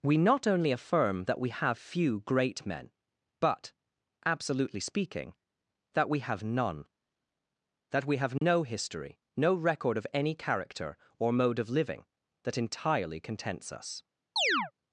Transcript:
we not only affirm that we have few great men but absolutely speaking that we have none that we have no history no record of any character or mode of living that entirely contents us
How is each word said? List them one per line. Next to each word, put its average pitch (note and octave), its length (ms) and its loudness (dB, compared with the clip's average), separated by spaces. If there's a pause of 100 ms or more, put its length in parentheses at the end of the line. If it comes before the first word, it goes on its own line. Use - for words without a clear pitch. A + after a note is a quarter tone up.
we D3 140 4
not A3 300 4
only F3 240 4
affirm A2 540 2
that - 140 0
we B2 100 0
have B2 280 -2
few C3+ 440 0
great B2+ 440 0
men D2 240 -6 (500)
but - 320 0 (540)
absolutely C3+ 540 0
speaking F#2 540 -4 (600)
that C#3 160 2
we D3 100 2
have G#2+ 240 -4
none G#2+ 420 -2 (1040)
that C3+ 140 0
we C#3+ 120 2
have B2+ 160 0
no E3+ 300 2
history G2 560 -6 (160)
no D#3 180 4
record D#3+ 440 0
of G#2+ 160 -4
any D3 200 0
character F#2 640 -4 (220)
or A#2 120 2
mode B2 280 2
of A2 100 -4
living C3 360 -2 (380)
that - 140 -4
entirely A2+ 600 -2
contents - 520 -6
us - 300 -12 (920)